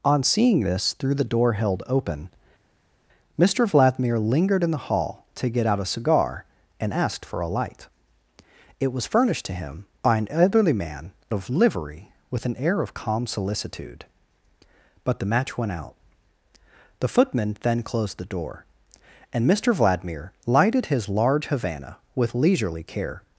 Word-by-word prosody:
On 145 -1 +4
seeing 215 - +5
this 90 +3 0
through 140 -1 -1
the 140 0 +1
door 120 -1 +2
held 100 -3 -1
open, 90 - -3 1.0
Mister 190 +7 +4
Vladimir 130 - +4
lingered 175 - +2
in 170 - +2
the 150 -7 -3
hall - - -2
to 125 - -2
get 115 -1 0
out 105 -2 +2
a 95 - -4
cigar 90 - +1 0.4
and - - -3
asked - - -2
for - - -7
a - - -3
light. - - -5 0.9
It 135 -1 0
was 125 -2 -3
furnished 240 +3 +2
to 95 - -5
him 85 +2 -10 0.2
by 115 -3 +5
an 110 -1 -2
elderly 180 +2 +4
man 80 -2 -7 0.2
of 100 0 -4
livery 105 - 0 0.2
with 125 -1 -4
an 120 -1 -2
air 170 +10 +1
of - - -5
calm 110 +2 -3
solicitude. 100 - -6 1.0
But - - -1
the - - -3
match 120 +6 0
went 115 -4 -2
out; 85 -5 -9 1.0
the 125 - -2
footman 115 - +2
then 120 0 +1
closed 110 -4 -4
the 90 +4 -10
door, 85 -4 -7 0.7
and 120 +1 0
Mister 210 +6 +4
Vladimir 90 - 0
lighted 215 - +4
his 125 -9 -1
large 120 +9 +2
Havana 80 - -5
with 120 -1 -1
leisurely 120 - +1
care. - - -7
120 Hz, 160 wpm, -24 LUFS, 100-145 Hz, 1.0 s, seeing